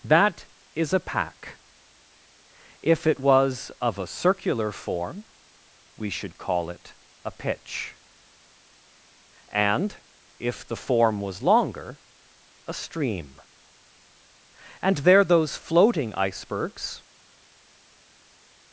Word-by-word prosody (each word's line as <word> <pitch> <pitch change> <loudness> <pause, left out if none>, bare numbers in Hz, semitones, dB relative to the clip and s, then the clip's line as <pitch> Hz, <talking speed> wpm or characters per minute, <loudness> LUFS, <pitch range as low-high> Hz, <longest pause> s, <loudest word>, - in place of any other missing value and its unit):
"That 170 +4 +4 0.3
is 165 +2 -2
a 190 - +5
pack; - - -6 1.2
if 165 +1 +2
it 155 -3 +2
was 135 -1 +3
of 115 -5 -1
a 95 - -4
circular 120 - 0
form 95 - -6 0.7
we 105 - -5
should 85 - -7
call 85 -2 -2
it 85 - -14 0.3
a - - -6
pitch; - - -6 1.5
and, 105 - +1 0.4
if 120 0 -4
the 115 - -6
form 115 -5 +2
was 95 -2 -7
longer, - - +2 0.6
a - - -7
stream." 90 - -5 1.4
"And 190 -4 +2
there, 185 +6 +8
those 165 -4 +3
floating 165 - +3
icebergs?" 95 -1 -4
130 Hz, 95 wpm, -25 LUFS, 100-165 Hz, 1.5 s, there